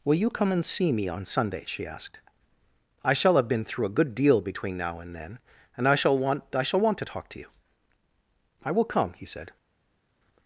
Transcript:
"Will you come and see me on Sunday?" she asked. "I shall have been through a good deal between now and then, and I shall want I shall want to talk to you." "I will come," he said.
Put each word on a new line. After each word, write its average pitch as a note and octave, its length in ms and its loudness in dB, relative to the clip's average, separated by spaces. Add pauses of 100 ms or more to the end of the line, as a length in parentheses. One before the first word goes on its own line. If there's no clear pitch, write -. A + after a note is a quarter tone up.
"Will D3 120 2
you G3+ 140 0
come G3+ 220 0
and F3 140 0
see F3 260 2
me G#2 160 0
on F#2 180 -6
Sunday?" G2+ 420 0
she - 180 -6
asked. - 340 -14 (840)
"I C3+ 100 2
shall F3+ 220 4
have B2+ 120 4
been A2+ 180 0
through - 200 -2
a G2 40 -2
good B2+ 260 0
deal B2+ 260 6
between F#2 360 -6
now F2 220 -6
and E2+ 160 -14
then, E2+ 240 -14 (380)
and B2 100 0
I C#3 80 6
shall C#3 220 4
want C3+ 260 -2 (100)
I C3 100 0
shall F3+ 160 0
want G#3+ 200 2
to - 60 -6
talk - 260 -10
to - 100 -14
you." C2+ 80 -14 (1160)
"I C3+ 80 -2
will G#3+ 140 2
come," A2+ 280 0
he - 120 -16
said. - 260 -10 (960)